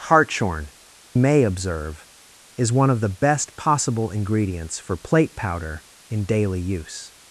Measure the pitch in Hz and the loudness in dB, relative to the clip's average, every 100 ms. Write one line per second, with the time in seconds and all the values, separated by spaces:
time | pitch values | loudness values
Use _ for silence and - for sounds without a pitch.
0 | - 160 151 - 104 80 76 - - - | 6 4 4 -2 -2 -4 -8 -16 -20 -20
1 | - 123 131 147 113 92 92 82 78 78 | -4 2 4 4 4 0 -4 -4 -8 -12
2 | - - - - - - 117 127 135 120 | -20 -20 -20 -20 -16 -4 0 2 2 2
3 | 104 92 143 147 - - 160 147 - 113 | -2 0 0 0 -4 -2 2 2 0 -2
4 | 110 104 101 110 98 87 80 - - 92 | -2 -4 0 0 0 -4 -8 -12 -6 -8
5 | - 165 156 - 104 87 80 78 - - | 0 2 2 -2 -6 -6 -8 -12 -14 -20
6 | - 110 98 110 104 92 90 92 76 - | -8 -6 0 0 0 -2 -4 -6 -6 -16
7 | - - - | -16 -20 -20